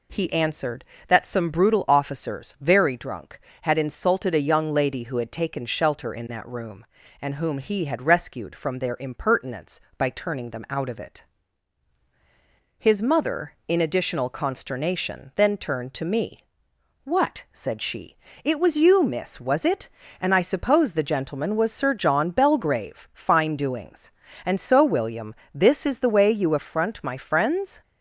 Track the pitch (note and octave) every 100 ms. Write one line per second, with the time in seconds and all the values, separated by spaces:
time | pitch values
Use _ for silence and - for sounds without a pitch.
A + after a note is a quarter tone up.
0 | _ - F3+ E3 D#3+ - B2+ A#2+ - -
1 | - F3+ - G3 E3+ D#3 G3+ A3 - C#3+
2 | C#3+ C#3 - F#2+ - - C#3 G3 D#3+ B2
3 | C3 F#2 C#2 - - - E3 D#3 D3+ -
4 | F3+ F#3+ F#3+ D#3+ C#3+ D#3 D#3 D3 C#3+ C3
5 | A#2 B2+ A#2 - E3 - A#2+ - D#3+ D3
6 | A#2+ A#2 A#2 A#2 - B2 A2+ G2+ - _
7 | - _ C#3+ C#3+ E3 C#3 C#3 G3+ D3 A#2+
8 | C3 F3 - B2+ G2 - C#3+ B2+ B2+ A#2+
9 | C3+ B2 G#3+ A3+ C3 G#2+ - - _ _
10 | C3 - - C#3+ A#2+ A2+ A#2 C#3 B2+ A2
11 | E2+ - _ _ _ _ _ _ _ _
12 | _ _ _ _ _ _ _ _ A3 G#3
13 | A3+ D#4+ D#3+ D#2+ D3 _ - E3+ D#3+ F#3
14 | - D#3+ B2+ - C#3 C3 - C3 D#3+ F#3
15 | - - C3 - G#3 G3+ - B2+ B2+ -
16 | E3 A3+ E3 - _ _ _ _ _ _
17 | - F4+ - - - - - A2 - G#2
18 | E2+ _ - - - D4+ F4 D4+ E4 G4
19 | B3+ A#2+ - - A#2+ D3+ - G3 - _
20 | - - F#3 F#3+ F3 F#3 - D#4 C#4+ D#3+
21 | D3 C#3+ C#3 C3+ D#3+ G#3+ A3 - C#4 B3
22 | D#3+ C#3+ E3 F3 C#4 D4 D#3+ B2 G2+ -
23 | - - - E3 D#3 D3 C#3 A#2+ F#2 -
24 | - _ - - - F#3+ - C4 D4+ D3
25 | A2+ A2+ G#2+ - _ C#3+ G3 D4 D4 B3
26 | B3 G#3 G3+ A3 E3+ D3 - D#3+ E3+ -
27 | C#3 B2+ - D#3+ G#3+ F4+ G4 - _ _